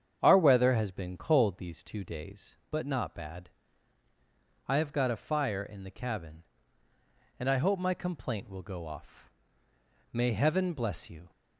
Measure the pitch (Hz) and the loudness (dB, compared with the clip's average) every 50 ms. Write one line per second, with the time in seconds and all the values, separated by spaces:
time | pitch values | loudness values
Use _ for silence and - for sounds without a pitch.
0 | _ _ _ _ - 143 175 190 170 147 127 120 123 127 123 113 107 98 - - | _ _ _ _ 6 6 6 8 8 8 8 8 6 4 4 4 2 0 -4 -6
1 | 92 92 90 - - - 160 139 117 101 90 - 90 87 85 - - - - 107 | -6 -6 -6 -8 0 4 4 6 6 4 2 -2 -8 -8 -8 -10 -12 -8 -8 -8
2 | 92 - 85 76 76 - - 104 - - - _ _ _ - 156 131 143 143 120 | -6 -6 -6 -8 -8 -10 -12 -14 -16 -18 -20 _ _ _ -4 -4 -2 -2 -2 -2
3 | 98 - _ - 80 76 82 90 92 - _ _ _ _ _ _ _ _ _ _ | -2 -4 _ -8 -10 -8 -8 -10 -12 -14 _ _ _ _ _ _ _ _ _ _
4 | _ _ _ _ _ _ _ _ _ _ _ _ _ - 131 147 156 143 147 147 | _ _ _ _ _ _ _ _ _ _ _ _ _ -2 0 0 0 -2 0 0
5 | 131 123 117 - - - 151 151 143 120 101 98 101 - 107 98 95 92 - - | 0 0 0 -4 -4 -2 -2 0 0 0 0 -2 -4 -6 -8 -10 -10 -10 -10 -6
6 | 123 123 113 98 82 80 78 82 82 _ _ _ _ _ _ _ _ _ _ _ | -4 -4 -4 -4 -6 -10 -14 -16 -18 _ _ _ _ _ _ _ _ _ _ _
7 | _ _ _ _ _ _ _ _ 123 131 135 131 139 190 202 175 180 185 180 - | _ _ _ _ _ _ _ _ 0 0 0 2 2 2 0 2 0 -2 -2 -2
8 | - 180 175 - - - 117 101 - - 98 95 90 - 95 87 82 78 76 76 | -4 -6 -6 -4 -4 -4 -4 -4 -4 -8 -10 -10 -8 -6 -6 -6 -6 -6 -8 -8
9 | - - - - - - _ _ _ _ _ _ _ _ _ _ _ _ _ _ | -10 -16 -20 -20 -20 -20 _ _ _ _ _ _ _ _ _ _ _ _ _ _
10 | _ _ - 117 123 123 113 92 131 156 160 185 185 180 165 127 120 104 95 - | _ _ -4 0 0 0 2 2 2 2 2 2 0 0 -2 -2 -2 -2 -2 -4
11 | - - 85 78 85 90 _ _ _ _ _ | -8 -12 -14 -14 -14 -18 _ _ _ _ _